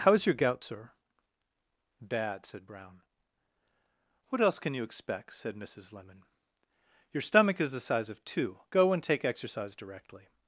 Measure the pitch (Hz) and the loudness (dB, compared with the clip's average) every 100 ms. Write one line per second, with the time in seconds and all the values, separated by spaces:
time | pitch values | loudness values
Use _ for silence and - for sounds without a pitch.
0 | 196 208 - 135 131 127 - 107 117 _ | 6 6 4 2 2 0 -8 -12 -14 _
1 | _ _ _ _ _ _ _ _ _ _ | _ _ _ _ _ _ _ _ _ _
2 | 104 120 110 98 - 101 98 98 95 92 | -6 -2 -2 -6 -10 -14 -16 -20 -20 -20
3 | _ _ _ _ _ _ _ _ _ _ | _ _ _ _ _ _ _ _ _ _
4 | _ _ _ 254 214 - 156 135 113 - | _ _ _ 2 2 2 -6 -4 -6 -8
5 | - 98 - - 113 104 101 - 95 104 | -8 -8 -8 -10 -10 -10 -14 -14 -16 -20
6 | 95 95 95 _ _ _ _ _ _ _ | -20 -20 _ _ _ _ _ _ _ _
7 | _ 147 - 214 208 180 147 131 - 117 | _ -6 6 6 6 2 -2 -2 0 -2
8 | 107 104 - - 117 - _ 190 185 180 | -2 -10 -6 -2 -2 -4 _ 4 4 4
9 | - 147 131 - 120 - 104 - 98 95 | 0 0 0 -4 -8 -8 -8 -10 -14 -16
10 | _ 98 101 _ | _ -20 -20 _